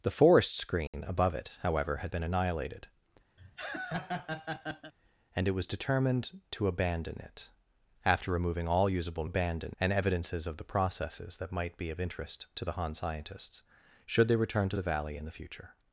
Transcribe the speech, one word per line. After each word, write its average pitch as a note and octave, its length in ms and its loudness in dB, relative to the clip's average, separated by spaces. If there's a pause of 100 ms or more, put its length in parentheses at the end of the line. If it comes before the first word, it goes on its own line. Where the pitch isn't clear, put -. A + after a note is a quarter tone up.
The A#2+ 80 2
forest D#3 460 8
screen D2 460 -4
above F2+ 320 2
it, - 160 -8 (100)
however, D2+ 360 0
had E2+ 120 -6
been E2 140 -2
annihilated, F2 640 -2 (2500)
and F#2 120 0
it F#2+ 80 2
was F#2 120 -2
determined C3 760 0 (120)
to G2+ 160 0
abandon E2+ 520 -2
it, - 280 -18 (540)
after F#2 280 2
removing E2+ 360 0
all F2+ 220 4
usable E2+ 360 -2
abandon E2+ 560 -2
and F#2 140 4
evidences F2+ 520 2
of D#2+ 120 -6
the - 60 -12
processes F2+ 760 0
that F2+ 160 -6
might F2 240 -4
be E2+ 120 -4
of E2 120 -4
interest - 540 -6
to - 100 -4
the E2+ 80 -2
Han D#2+ 200 -2
scientists, - 680 -6 (440)
should A#2 220 6
they A#2 80 4
return G#2+ 320 2
to G2+ 80 -2
the G2+ 80 -2
valley D2+ 340 -2
in D2 80 -8
the D#2 60 -8
future. - 440 -16 (180)